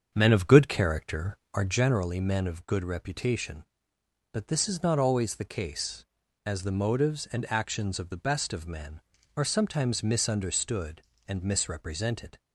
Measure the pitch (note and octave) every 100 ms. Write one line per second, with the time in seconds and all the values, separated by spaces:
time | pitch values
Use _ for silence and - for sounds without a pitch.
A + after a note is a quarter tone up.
0 | _ G#2+ G#2+ A2 F#2 C#3 C#3 - F2+ D#2+
1 | - D#2+ F2+ - _ - G2 A#2 C3 A#2
2 | F2 F2+ F#2+ G2 F#2 E2+ - G2+ F2+ F2
3 | - F2 B2 A2+ - D2+ - _ _ _
4 | _ _ _ A2+ - D#3+ - F3+ F3 D3
5 | C3 B2+ A2+ - G#2 - E2+ D2+ - -
6 | - _ _ _ G#2+ G2 F#2+ F#2+ G2+ B2
7 | D3+ D3 - A#2 A#2+ A2+ A2 - G2+ F#2
8 | F2+ F2 C3+ C#3+ - F2+ E2 D#2+ D2+ D#2+
9 | _ _ _ - C#3+ - G#3+ D#3 B2+ A2
10 | G#2+ A2+ - G#2+ F#2 - - A2 D#2 D#2+
11 | _ _ - F#2+ F#2+ G2 - E2 E2 D#2
12 | A2+ A#2 - - _